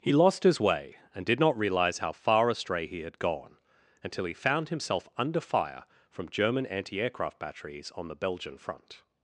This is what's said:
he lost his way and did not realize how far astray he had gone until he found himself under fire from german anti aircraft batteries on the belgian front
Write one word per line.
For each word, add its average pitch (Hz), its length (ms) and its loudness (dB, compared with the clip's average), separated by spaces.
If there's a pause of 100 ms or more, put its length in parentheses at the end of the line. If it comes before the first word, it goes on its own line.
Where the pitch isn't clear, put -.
he - 120 2
lost 175 280 6
his 180 180 6
way 80 360 2 (180)
and 92 140 -6
did 120 120 2
not 156 160 4
realize 92 440 2
how 85 120 -4
far 113 380 4
astray 87 380 -2
he 85 140 -8
had 80 180 -10
gone 82 380 -2 (460)
until 98 220 -6
he 85 80 -4
found 151 360 -2
himself 120 460 -4
under 156 240 -2
fire 76 440 -2 (260)
from - 180 -10
german 120 380 0
anti 98 340 -6
aircraft 101 380 -4
batteries 73 580 -12
on 87 120 -8
the 78 80 -8
belgian 90 420 -6
front - 460 -14 (220)